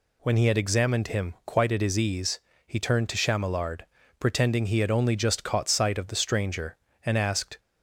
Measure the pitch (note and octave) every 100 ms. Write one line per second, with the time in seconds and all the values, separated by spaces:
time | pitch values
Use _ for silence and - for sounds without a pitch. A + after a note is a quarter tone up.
0 | _ _ B2 A#2 A#2 A2 G2+ A2+ B2 A#2+
1 | A2 G#2+ F2 - - - A#2 A2 G#2 G2
2 | A2 F#2 F#2 - _ _ _ A2+ - A#2+
3 | A2+ - - G#2+ F#2+ F2+ E2+ E2 - _
4 | _ _ B2 - B2 A#2 G#2+ A2 G#2 A2
5 | A#2+ A2 A2+ - - G#2+ - - G#2+ G2+
6 | F#2+ - - A2 G2 F#2 D#2+ - _ _
7 | - A2 G2+ G2 - - _ _